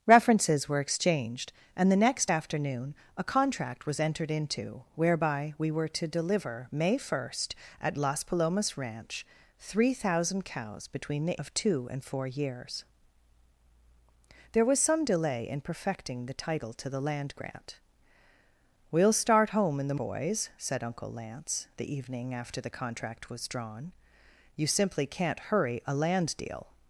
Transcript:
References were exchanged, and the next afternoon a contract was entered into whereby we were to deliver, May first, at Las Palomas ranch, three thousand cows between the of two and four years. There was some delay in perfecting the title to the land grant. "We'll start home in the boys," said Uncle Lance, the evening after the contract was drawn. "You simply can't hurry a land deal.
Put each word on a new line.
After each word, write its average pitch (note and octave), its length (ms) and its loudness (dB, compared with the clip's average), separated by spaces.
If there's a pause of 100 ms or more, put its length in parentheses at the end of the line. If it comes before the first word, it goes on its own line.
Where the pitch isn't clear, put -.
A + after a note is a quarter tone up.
References A3 600 8
were C#3+ 120 0
exchanged, C#3 720 0 (220)
and F#3 160 6
the F#3+ 60 6
next A3+ 340 4
afternoon C#3+ 680 -2 (220)
a F#3 60 -6
contract B3+ 640 0
was D3 140 -2
entered D#3 320 0
into B2 520 -4 (120)
whereby D3+ 640 2
we D#3 140 0
were D#3 180 -2
to - 180 -4
deliver, D#3+ 640 -2
May E3 260 2
first, - 580 -4 (260)
at - 160 -2
Las C#3+ 260 0
Palomas F3+ 540 0
ranch, A#2 500 -8 (320)
three A#3 340 2
thousand F3+ 520 0
cows A2 420 -8
between D3 380 -4
the E3+ 160 -2
of - 160 -8
two C#3 340 0
and C3 140 -6
four C3 240 -4
years. B2+ 580 -6 (1700)
There A3+ 140 6
was C4 140 6
some D#4+ 260 4
delay D#3 440 2
in C#3+ 120 -4
perfecting B2+ 640 -6
the C3 80 -8
title D3 380 -4
to - 160 -8
the C3+ 120 -4
land C#3+ 340 -4
grant. - 440 -14 (1120)
"We'll G3 220 6
start A3 380 4
home F3 280 2
in C#3 80 -2
the C#3 120 0
boys," C3 640 -2
said B2 240 -4
Uncle A#2 280 -8
Lance, A2+ 680 -8
the - 140 -6
evening B2+ 440 -6
after A#2+ 260 -8
the C3 80 -8
contract A#2 600 -8
was A#2+ 160 -10
drawn. A#2 460 -8 (640)
"You D3+ 120 0
simply D#3+ 400 0
can't - 420 -4
hurry C3+ 380 0
a C#3+ 80 -2
land E3 420 0
deal. - 300 -10 (220)